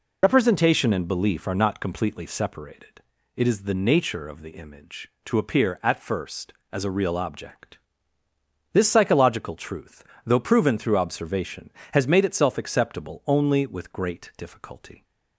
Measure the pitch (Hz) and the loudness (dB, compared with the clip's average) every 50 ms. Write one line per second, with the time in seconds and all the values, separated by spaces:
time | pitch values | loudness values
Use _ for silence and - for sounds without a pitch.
0 | _ _ _ _ - 196 240 262 214 240 202 - 165 165 160 - - 123 101 92 | _ _ _ _ 2 4 4 4 4 4 2 4 4 4 4 4 2 2 2 0
1 | 87 85 92 90 95 107 87 80 - - 92 95 107 107 - - - 92 87 - | 0 -2 -2 0 0 0 0 -2 -4 -4 0 0 0 0 0 -4 -8 -8 -4 -2
2 | - 107 - - 85 - - - 107 95 - - 76 71 - - - - _ - | -4 -4 -2 -6 -12 -10 -6 -6 -6 -6 -6 -12 -16 -16 -18 -20 -20 -20 _ -20
3 | _ _ _ _ _ _ _ - 120 120 113 95 98 101 95 95 98 110 147 175 | _ _ _ _ _ _ _ 0 0 0 0 0 -2 -2 -2 0 2 2 2 2
4 | 170 - - 85 73 76 73 78 80 80 78 80 80 76 73 71 73 - - - | 2 -2 -8 -8 -10 -12 -14 -14 -16 -16 -16 -16 -18 -18 -20 -20 -20 -18 -18 -18
5 | - _ _ _ _ - - 110 - - - 143 117 95 87 - - 117 135 - | -18 _ _ _ _ 0 0 0 0 2 0 2 2 2 -2 -2 -2 -2 -2 -2
6 | - - - 85 71 - - - - - _ _ _ _ - 98 95 98 92 98 | -4 -6 -6 -6 -6 -10 -12 -14 -14 -16 _ _ _ _ -8 -6 -4 -2 -2 0
7 | 98 87 85 87 90 85 73 - 82 76 - _ - _ - _ _ _ _ _ | 0 0 0 -2 -4 -6 -8 -10 -16 -16 -18 _ -20 _ -20 _ _ _ _ _
8 | _ _ _ _ _ _ _ _ _ _ _ _ _ _ - 190 226 - - 233 | _ _ _ _ _ _ _ _ _ _ _ _ _ _ 0 2 2 4 4 4
9 | 202 - 175 143 131 123 113 113 - - 80 - - - 95 87 - - _ - | 4 4 4 4 4 4 2 0 -8 -8 -10 -10 -10 -10 -10 -10 -10 -16 _ -20
10 | _ _ - - _ 113 120 131 135 - 226 240 165 143 117 104 - 113 104 95 | _ _ -20 -16 _ 2 2 2 4 4 4 4 4 4 0 0 0 0 2 2
11 | 90 85 - - 85 80 95 95 87 - - - - - _ - - - - 143 | 2 -2 -4 -10 -6 -4 -2 -4 -4 -4 -10 -16 -18 -20 _ -20 -20 0 0 0
12 | 127 123 170 190 190 185 - - 151 131 - - 104 - - 131 117 - - 101 | 2 4 2 2 2 2 0 0 0 0 0 -4 -8 -2 0 -2 -2 -2 -4 -12
13 | 78 - - - _ - 143 147 147 143 143 139 139 127 110 113 - - - - | -10 -10 -14 -10 _ 0 2 2 2 2 2 0 0 -2 -6 -10 -10 -10 -8 -4
14 | 92 90 87 - - - _ - 87 82 - _ - - - - - - - _ | -4 -4 -4 -8 -14 -20 _ -14 -16 -16 -14 _ -18 -18 -18 -18 -18 -20 -20 _
15 | _ _ _ _ _ _ _ | _ _ _ _ _ _ _